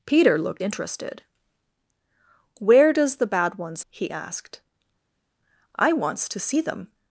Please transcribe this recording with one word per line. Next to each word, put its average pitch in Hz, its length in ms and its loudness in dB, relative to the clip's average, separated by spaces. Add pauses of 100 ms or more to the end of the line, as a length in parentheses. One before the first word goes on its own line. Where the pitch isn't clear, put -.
Peter 285 320 4
looked - 260 -4
interested. - 640 -8 (1400)
"Where 262 340 6
does 294 240 0
the 240 100 -2
Bad 180 300 -2
Ones?" 165 340 -12
he - 180 -8
asked. 165 520 -14 (1160)
"I 302 160 2
wants 202 340 -4
to 196 140 -10
see - 180 -4
them." - 320 -8 (200)